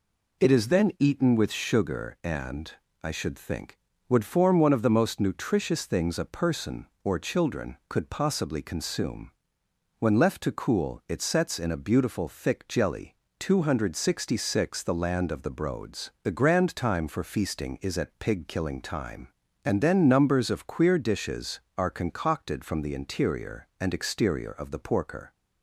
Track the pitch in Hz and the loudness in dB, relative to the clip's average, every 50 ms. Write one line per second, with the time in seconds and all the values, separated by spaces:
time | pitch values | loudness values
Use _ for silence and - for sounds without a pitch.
0 | _ _ _ _ _ _ _ _ - 131 135 123 107 120 175 190 214 190 - _ | _ _ _ _ _ _ _ _ 6 6 6 6 4 4 4 4 4 2 2 _
1 | 143 143 139 - 131 127 120 110 107 101 - - - - - 113 87 - 67 58 | 2 2 4 4 4 4 6 4 4 2 0 -6 -4 0 2 2 2 0 -4 -6
2 | 57 58 - _ - 85 80 73 65 64 65 73 80 - - _ _ _ _ _ | -8 -10 -12 _ -6 -4 -4 -4 -4 -6 -8 -8 -10 -12 -16 _ _ _ _ _
3 | - 80 78 - - 87 67 - - - - 53 50 - - _ _ _ _ _ | -8 -8 -6 -4 -4 -6 -6 -6 -8 -6 -6 -6 -6 -12 -20 _ _ _ _ _
4 | _ _ 123 120 107 - - 175 185 185 185 170 156 147 143 117 107 123 110 110 | _ _ 2 2 2 2 2 2 4 6 6 6 6 6 4 4 4 4 4 4
5 | 113 107 - - 104 98 90 - - - 208 208 - - 175 - - - - 92 | 4 2 0 0 0 0 0 -2 -4 -2 -2 -2 0 -2 -4 -4 -2 -2 0 0
6 | 82 85 85 - 82 _ - - 170 175 156 - - 82 62 58 60 _ _ _ | 0 0 -2 -4 -6 _ -4 -2 -2 -2 -2 -2 -6 -8 -8 -10 -12 _ _ _
7 | _ 98 92 82 - - - 180 170 135 85 67 60 60 62 _ _ _ - - | _ -2 -2 -2 -2 -2 0 0 0 0 -2 -4 -8 -10 -12 _ _ _ -4 -4
8 | - _ - - 147 151 - - 98 73 78 76 - - 92 82 - - - - | -4 _ -4 -2 -2 -2 -2 -2 -4 -4 -4 -6 -6 -4 -6 -6 -6 -6 -4 -4
9 | 95 69 58 53 55 - _ _ _ _ _ _ _ _ _ _ _ _ _ _ | -4 -4 -6 -10 -14 -16 _ _ _ _ _ _ _ _ _ _ _ _ _ _
10 | 110 110 104 113 156 196 - - - 139 - - - - 117 92 73 67 60 - | 2 4 6 6 4 4 2 -2 -6 -6 -4 -2 0 0 2 2 0 -2 -6 -12
11 | _ - 85 78 - - - 160 165 - - - 85 85 82 71 69 98 113 135 | _ -10 -8 -6 -4 -2 0 -2 -2 -2 -6 -4 -4 -4 -4 -4 0 2 2 2
12 | 127 113 - - 87 76 - - - 139 123 _ - - - 123 107 90 65 52 | 2 2 -4 -4 -6 -6 -8 -4 -2 -2 -2 _ -6 -4 0 0 0 0 0 -6
13 | 50 - _ _ _ _ _ _ - - 190 196 151 151 135 110 107 95 - - | -12 -16 _ _ _ _ _ _ 0 2 2 2 4 2 2 2 2 0 -2 -2
14 | - 185 175 - - - 117 101 - - - - 90 - - - - - 90 85 | -2 -2 -2 -2 -4 -4 -4 -4 -2 -2 0 0 -2 -2 -4 -8 -4 -2 -2 0
15 | 87 87 90 90 90 80 78 67 - 73 65 71 76 71 62 53 52 55 - - | 0 0 0 0 0 -2 -2 -4 -6 -8 -6 -4 -4 -4 -4 -6 -10 -12 -12 -12
16 | - - _ _ _ 107 85 - 123 156 170 180 185 170 - - - 117 98 85 | -12 -14 _ _ _ -6 0 2 4 4 6 4 2 2 0 -2 -2 0 0 0
17 | 82 73 - 90 90 - - 110 101 - - - 71 65 64 - - 95 85 87 | -2 -2 -4 -6 -8 -4 -2 -2 -2 -2 -4 -6 -6 -8 -8 -6 -6 -4 -2 -2
18 | 76 - _ _ - 117 110 87 78 - - 92 82 76 67 65 - - - 78 | -4 -4 _ _ -2 -2 -2 -2 -4 -6 -4 -4 -4 -2 -4 -6 -8 -8 -8 -8
19 | 65 58 53 50 - - _ _ _ _ _ _ _ - 101 101 117 160 190 196 | -8 -8 -12 -14 -18 -20 _ _ _ _ _ _ _ 0 0 2 4 4 4 6
20 | 170 131 127 135 143 131 139 131 113 - 104 - - - - - 165 175 185 170 | 6 8 8 6 6 4 4 2 2 0 -2 -4 -4 -12 0 2 4 4 4 2
21 | 117 113 101 - - - 64 58 60 - - - _ _ _ - 92 87 - - | 2 0 -2 -2 -2 -6 -6 -6 -8 -10 -12 -12 _ _ _ -2 -2 -2 -2 -2
22 | 113 110 _ - - 156 160 - _ - 78 65 - - 87 80 73 73 69 67 | -4 -4 _ -2 -2 -2 -2 -2 _ -6 -6 -6 -4 -4 -4 -4 -2 -4 -6 -6
23 | 69 - - - 147 98 73 58 53 50 55 57 - _ _ _ 95 92 87 - | -8 -8 -2 0 0 0 0 -4 -6 -10 -12 -14 -16 _ _ _ -2 -2 -2 -2
24 | - - - - 123 98 78 64 55 53 52 - 71 69 71 69 _ - 120 95 | -6 -8 -2 0 2 2 2 0 -4 -8 -10 -10 -10 -8 -8 -10 _ -2 -2 -2
25 | 78 - - 50 - - _ _ _ _ _ _ | -2 -4 -10 -14 -14 -16 _ _ _ _ _ _